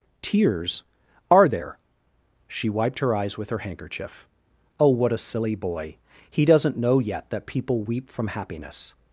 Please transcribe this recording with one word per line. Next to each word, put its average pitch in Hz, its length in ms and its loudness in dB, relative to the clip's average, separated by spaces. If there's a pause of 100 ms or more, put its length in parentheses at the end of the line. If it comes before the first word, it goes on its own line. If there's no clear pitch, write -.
(200)
'Tears? 110 600 0 (460)
Are 185 180 8
there?' 98 300 -6 (720)
She - 220 -4
wiped 110 300 -2
her 123 160 0
eyes 101 220 -4
with 107 120 -10
her 113 100 -4
handkerchief. - 680 -12 (520)
'Oh, 147 100 6
what 120 240 2
a 110 40 -2
silly 110 380 0
boy! 85 420 -8 (320)
He 151 160 0
doesn't 156 320 4
know 120 220 2
yet 101 300 -6
that 107 160 -8
people 127 380 -4
weep 117 300 -6
from 110 180 -6
happiness. - 680 -10 (180)